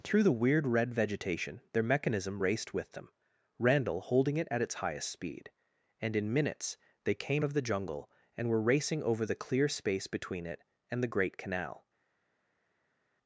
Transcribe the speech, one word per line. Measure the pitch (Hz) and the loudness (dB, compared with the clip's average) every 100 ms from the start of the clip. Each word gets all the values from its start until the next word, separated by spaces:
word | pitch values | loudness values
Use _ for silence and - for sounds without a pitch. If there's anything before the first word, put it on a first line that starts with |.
Through | - 208 | 2 4
the | 202 | 4
weird | 117 123 151 | 4 2 2
red | 143 117 120 | 2 2 2
vegetation | 117 107 101 98 85 - 123 _ | 0 0 0 -2 -2 -4 -10 _
their | 113 | -2
mechanism | 113 139 - 107 98 101 | 0 0 0 -2 -2 0
raced | 92 110 - | 0 0 -2
with | 92 - | -4 -6
them, | - - _ _ _ _ - | -14 -16 _ _ _ _ 0
Randall | 120 143 107 85 | 4 4 2 -2
holding | - 127 135 147 | 2 4 4 0
it | 170 | -2
at | 120 | -2
its | 113 | -2
highest | - 90 73 - | -2 -4 -4 -8
speed, | - 87 64 - _ _ _ _ _ | -8 -8 -8 -14 _ _ _ _ _
and | 113 | -2
in | 107 104 | 0 0
minutes | 131 135 - - - _ _ | 0 0 -4 -10 -12 _ _
they | - | -2
came | 104 - 143 | -2 0 0
of | 147 | 0
the | 143 | -2
jungle | 117 98 92 73 - _ _ | 0 -2 -2 -8 -10 _ _
and | - 117 | -4 2
were | 113 | 2
racing | 110 147 - 156 | 4 4 2 -2
over | 117 113 107 | 0 0 0
the | |
clear | 95 - 131 147 | -2 0 2 2
space | - 110 98 - | 0 -2 -2 -2
between | 101 - 92 85 | -8 -6 -8 -6
it | - _ _ _ | -10 _ _ _
and | 123 | -4
the | 123 | 0
great | 104 92 - | 2 0 -2
canal. | 101 90 78 - _ _ _ _ _ _ _ _ _ _ _ _ _ _ | -6 -4 -4 -10 _ _ _ _ _ _ _ _ _ _ _ _ _ _